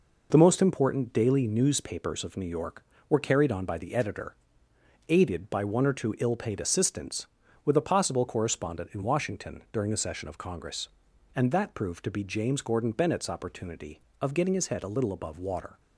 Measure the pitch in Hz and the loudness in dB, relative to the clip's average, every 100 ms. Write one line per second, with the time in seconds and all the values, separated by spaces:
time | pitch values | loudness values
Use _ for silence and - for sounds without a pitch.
0 | _ _ _ 151 175 - 190 - 135 139 | _ _ _ 8 8 8 2 2 0 0
1 | 120 117 117 139 117 107 139 139 - 87 | -2 2 2 2 2 2 2 2 -4 -6
2 | - - 85 - 92 85 85 - _ _ | -4 -6 -8 -6 -6 -4 -6 -10 _ _
3 | _ 147 - 139 147 95 92 85 85 110 | _ 0 4 4 4 2 -2 -6 -2 -2
4 | 104 - - _ _ _ _ _ _ _ | -2 -4 -10 _ _ _ _ _ _ _
5 | - 170 151 85 95 101 101 113 139 135 | 2 4 4 2 -2 -2 0 2 2 2
6 | 110 - 120 117 117 95 - - 190 - | -2 0 -2 0 -4 -4 0 2 0 -2
7 | 69 - - _ _ _ - 143 - 190 | -8 -10 -12 _ _ _ 2 2 4 2
8 | - 131 127 113 113 - 87 82 85 104 | 4 0 0 0 0 -2 -4 -6 -8 -6
9 | 101 147 - 101 - 73 - 113 104 107 | -2 0 -2 -8 -12 -14 -6 -4 -2 -2
10 | 90 82 80 - - 85 - - - _ | -4 -6 -12 -12 -10 -10 -10 -10 -12 _
11 | _ _ _ 135 127 175 208 - 95 87 | _ _ _ 0 2 2 -2 -4 -6 -4
12 | - 104 98 107 113 139 - 113 117 107 | -6 -6 -4 -2 -2 -2 0 0 0 0
13 | 170 110 - 87 92 - 92 82 76 - | 0 0 -4 -6 -8 -10 -12 -12 -14 -16
14 | _ _ 135 147 180 190 - 98 95 113 | _ _ -4 0 0 0 -2 -4 -4 -2
15 | 117 90 85 80 92 87 78 - _ | -2 -4 -8 -6 -4 -4 -8 -18 _